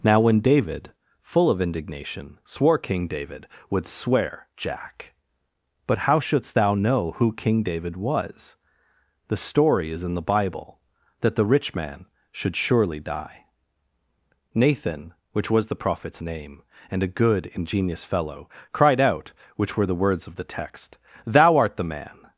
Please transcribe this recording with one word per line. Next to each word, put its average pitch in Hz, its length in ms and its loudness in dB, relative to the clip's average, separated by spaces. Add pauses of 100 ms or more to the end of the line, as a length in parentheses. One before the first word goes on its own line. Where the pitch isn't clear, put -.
Now, 107 160 6
when 113 200 6
David, 107 520 0 (280)
full 170 300 2
of 95 120 0
indignation, 78 840 -6
swore 156 320 2
King 90 300 -4
David 71 400 -8 (220)
would 95 180 -2
swear, - 600 0 (100)
Jack: - 560 -10 (720)
But - 240 0
how 151 100 4
shouldst - 360 -2
thou 101 200 4
know 101 400 0
who 113 200 0
King 110 300 0
David 85 340 -4
was? 107 580 -6 (720)
The 107 100 -2
story 117 540 2
is 82 140 -6
in 87 80 -2
the 87 80 -2
Bible, 98 580 -2 (400)
that 110 160 0
the 110 100 2
rich 135 300 0
man 76 300 -8 (260)
should - 240 -4
surely 92 460 2
die; 76 460 -10 (1080)
Nathan, 90 600 0 (180)
which 104 180 -2
was 110 160 4
the - 80 -4
prophet's - 460 -4
name, 78 420 -10 (260)
and 92 140 0
a 92 120 -4
good 110 320 2
ingenious 92 580 -2
fellow, 76 420 -4 (240)
cried 139 300 4
out, 104 320 0 (240)
(which 104 180 0
were 104 100 4
the 90 160 0
words 95 280 0
of - 80 -14
the 87 120 -10
text,) - 480 -10 (300)
Thou 151 300 4
art 113 180 2
the 92 80 -4
man! 78 360 -8 (180)